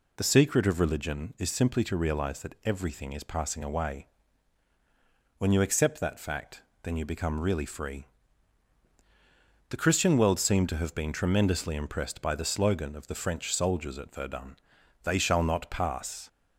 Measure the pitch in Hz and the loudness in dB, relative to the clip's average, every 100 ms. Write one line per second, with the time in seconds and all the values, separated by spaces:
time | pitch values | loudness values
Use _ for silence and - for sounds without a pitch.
0 | _ - - 135 147 131 98 85 82 76 | _ -6 4 6 6 4 2 2 2 2
1 | 78 73 78 - 92 - 127 127 107 90 | -2 -6 -8 -6 -6 2 2 2 0 0
2 | 80 76 71 69 - - 110 95 90 71 | 0 0 -4 -6 -12 -6 -4 -2 -4 -6
3 | 69 71 - 82 78 80 73 78 78 67 | -10 -10 -6 -6 -4 -6 -6 -4 -4 -6
4 | - _ _ _ _ _ _ _ _ _ | -14 _ _ _ _ _ _ _ _ _
5 | _ _ _ _ 98 98 98 - 156 - | _ _ _ _ 4 4 4 4 2 2
6 | 82 - - 73 - - _ _ 90 82 | -6 -6 -8 -8 -10 -20 _ _ -6 -4
7 | 76 82 80 78 90 85 71 - 71 69 | -4 -4 -2 0 0 -2 -4 -8 -10 -10
8 | - _ _ _ _ _ _ _ _ _ | -16 _ _ _ _ _ _ _ _ _
9 | _ _ _ _ _ _ _ - 160 160 | _ _ _ _ _ _ _ 2 2 4
10 | 190 139 104 92 - 98 90 80 82 - | 4 6 6 4 2 2 2 0 -4 -4
11 | 78 76 90 101 101 85 - 76 73 - | -4 -2 2 4 4 2 -2 -4 -4 -4
12 | 71 - 78 76 - - 101 92 73 73 | -6 -4 -4 -2 -4 0 2 2 -4 -10
13 | - 95 95 85 - - 90 90 76 67 | -10 -6 -4 -4 -4 -2 0 0 -4 -10
14 | - - 67 64 65 - _ _ _ _ | -12 -10 -8 -8 -12 -18 _ _ _ _
15 | 85 95 - 87 82 82 - - 85 65 | -2 0 2 2 2 0 -4 -4 -2 -4
16 | - - - _ _ | -10 -12 -16 _ _